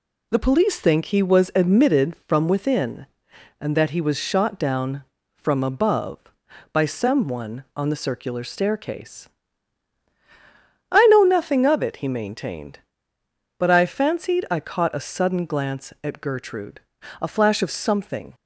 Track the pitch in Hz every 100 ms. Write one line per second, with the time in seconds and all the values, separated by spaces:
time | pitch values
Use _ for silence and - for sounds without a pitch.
0 | _ _ _ 233 254 269 392 - 170 156
1 | - 202 185 185 185 196 180 202 277 147
2 | 143 - _ 156 160 196 269 247 123 113
3 | - _ _ - - _ 147 151 156 165
4 | 151 143 - 190 226 208 143 131 131 139
5 | - _ _ _ - 139 135 131 214 127
6 | 104 - _ _ _ - _ 156 156 -
7 | 247 285 156 123 110 120 - - 147 151
8 | - 123 127 120 120 - 196 214 - -
9 | - - - _ _ _ _ _ _ _
10 | _ _ _ _ - _ _ _ _ 381
11 | 466 427 370 359 - 269 262 302 120 -
12 | 135 127 104 - 127 82 73 - _ _
13 | _ _ _ _ _ _ 180 175 180 -
14 | 277 339 - 359 - 170 - - 170 -
15 | - - 185 180 170 147 139 135 - -
16 | 151 139 147 131 - 117 101 - _ _
17 | - - 165 - 214 208 175 - - 202
18 | - 117 71 -